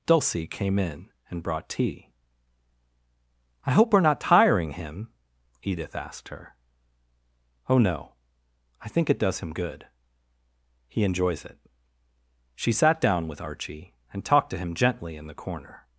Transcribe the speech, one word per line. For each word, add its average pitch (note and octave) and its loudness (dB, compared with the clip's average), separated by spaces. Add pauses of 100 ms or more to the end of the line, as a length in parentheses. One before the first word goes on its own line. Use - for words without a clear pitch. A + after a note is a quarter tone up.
Dulcie A#2 2
came G2 -2
in F2 -6 (200)
and F2 -6
brought D#2+ -4
tea. - -4 (1600)
'I C3+ -2
hope A3+ 4
we're G3+ 6
not D#3 4
tiring C#3 4
him,' E2 -10 (480)
Edith E2+ -4
asked - -10
her. - -14 (1120)
'Oh C3 4
no. F#2 2 (680)
I - -10
think E3 0
it A#2+ 2
does F#2+ 0
him D#2+ -6
good. D#2 -8 (1000)
He G#2+ -2
enjoys F2+ 0
it.' - -18 (960)
She - 0
sat D#3 2
down F2 2
with D#2 -10
Archie D#2 -12 (200)
and G2 -8
talked - 2
to F2 -6
him E2+ -6
gently E2+ -2
in D#2 -14
the - -14
corner. - -12 (120)